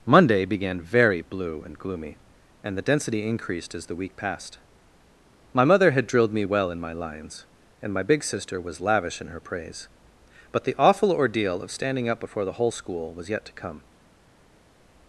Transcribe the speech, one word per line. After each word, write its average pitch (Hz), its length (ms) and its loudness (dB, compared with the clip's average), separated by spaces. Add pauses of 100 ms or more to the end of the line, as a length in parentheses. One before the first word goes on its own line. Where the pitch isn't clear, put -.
Monday 117 400 6
began 92 360 -4
very 95 400 4
blue 85 420 -6
and 78 140 -14
gloomy, 80 400 -8 (460)
and 101 120 -6
the 95 60 -2
density 113 460 -2
increased 104 480 -6
as 85 100 -10
the 90 100 -8
week 90 220 -8
passed. - 400 -8 (960)
My 127 100 4
mother 180 280 6
had 131 160 2
drilled 113 260 4
me 107 100 0
well 98 300 0
in 85 80 -8
my 82 140 -8
lines, 80 540 -12 (340)
and 101 120 -6
my 95 100 -2
big 147 200 2
sister 98 380 -6
was 85 180 -10
lavish 92 400 0
in 82 80 -12
her 82 140 -12
praise, 87 480 -10 (640)
but - 140 -2
the 127 120 -2
awful 190 320 6
ordeal 107 540 0
of - 80 -12
standing 131 360 -4
up 117 120 -2
before - 260 -4
the 92 80 -4
whole 120 160 0
school 82 460 -6
was 87 160 -12
yet 107 160 -4
to - 80 -20
come. 80 280 -10 (1300)